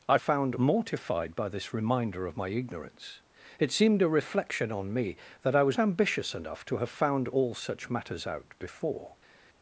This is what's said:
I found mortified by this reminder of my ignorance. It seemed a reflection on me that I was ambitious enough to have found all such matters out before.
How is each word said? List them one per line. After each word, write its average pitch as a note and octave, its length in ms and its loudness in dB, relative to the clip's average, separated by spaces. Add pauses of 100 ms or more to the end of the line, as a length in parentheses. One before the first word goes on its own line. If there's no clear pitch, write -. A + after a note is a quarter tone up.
I C#3 80 8
found C#3 420 2
mortified B2 760 0
by G#2 140 -4
this G2 240 -6
reminder A2 520 0
of E2 120 -6
my F#2+ 120 -4
ignorance. G2+ 720 -8 (380)
It D3 120 2
seemed G#3 300 6
a F3 60 4
reflection D#3 640 0
on G2 220 -4
me A2 240 -2 (240)
that C3+ 140 2
I C#3+ 80 8
was C#3 160 4
ambitious G3+ 560 0
enough D#2+ 300 -10
to B2+ 120 -2
have A2+ 120 -2
found C#3 380 0
all B2+ 280 0
such - 340 -8
matters G#2 380 -6
out D#2 320 -8
before. - 560 -8 (460)